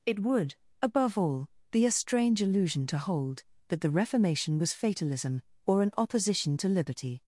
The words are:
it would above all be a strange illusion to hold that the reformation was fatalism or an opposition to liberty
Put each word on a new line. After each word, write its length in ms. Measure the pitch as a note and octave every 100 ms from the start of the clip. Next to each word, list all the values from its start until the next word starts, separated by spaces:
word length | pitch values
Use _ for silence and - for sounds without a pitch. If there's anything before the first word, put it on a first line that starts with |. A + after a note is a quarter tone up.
it 160 | - G#3
would 360 | G#3+ C4 D3 - - -
above 340 | C4 C#4 B3+
all 320 | G3+ E3 C3+ C#3+ - _
be 160 | A3+
a 60 | A#3+
strange 500 | - - B3 A#3+ G#3+
illusion 460 | G3 G3 F3 C#3+ C3+
to 100 | D3
hold 460 | D3 E3 C3+ C3+ - - _
that 140 | E3
the 100 | E3
reformation 680 | D#3 A#3 B3+ F#3+ D3+ - D#3
was 160 | E3
fatalism 680 | - A3 G3 D#3 C3 C3+ B2+ - - -
or 160 | G3
an 80 | G3+
opposition 640 | - A3+ A#3 G3 F#3 D3+ C#3+
to 100 | F#3+
liberty 540 | F#3+ C#3 B2+ C3 B2 _ _